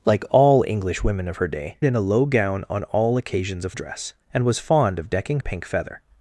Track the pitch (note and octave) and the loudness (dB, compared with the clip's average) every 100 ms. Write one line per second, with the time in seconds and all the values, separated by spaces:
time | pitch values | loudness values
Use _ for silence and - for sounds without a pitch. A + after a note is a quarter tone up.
0 | - G#2+ - B2+ C#3 C3+ - G#2+ F#2 E2+ | 2 0 4 6 6 6 4 -2 -4 -2
1 | A2 G2 F2+ E2+ F2+ D2+ D2 - C#3 A#2+ | -2 -2 -4 -4 -4 -4 -10 -2 0 2
2 | G2 G#2+ C#3+ A#2+ G2 G2 - G2+ - G#2 | 2 2 4 2 0 -4 -4 -6 -2 0
3 | A2+ B2 - G2 F#2+ F#2 F2+ - D2 - | 0 0 -2 -4 -4 -6 -8 -8 -12 -12
4 | - _ _ C3 A#2+ A2+ - D#3 A2 F#2 | -14 _ _ -2 0 0 2 2 2 0
5 | - F#2 - D3 - F#2 - F2+ D2+ - | -4 -4 -2 -4 -4 -6 -4 -4 -4 -14
6 | _ _ | _ _